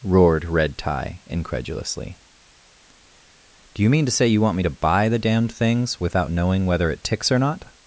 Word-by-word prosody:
roared 90 -5 +4
Red 80 -4 0
tie, - - -6
incredulously. 85 -1 -7 1.5
"Do 100 - -2
you 105 - +5
mean 150 +3 +4
to 125 - -1
say 120 +2 +4
you 110 -2 +3
want 110 -4 +1
me 95 - 0
to 85 - 0
buy 100 +9 +1
the 120 +1 +1
damned 115 +1 0
things 120 0 -1
without 90 -1 -1
knowing 90 +2 0
whether 85 -2 +1
it - - -8
ticks 115 +4 0
or 130 - +3
not?" 140 +4 -1
105 Hz, 185 wpm, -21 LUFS, 85-115 Hz, 1.5 s, you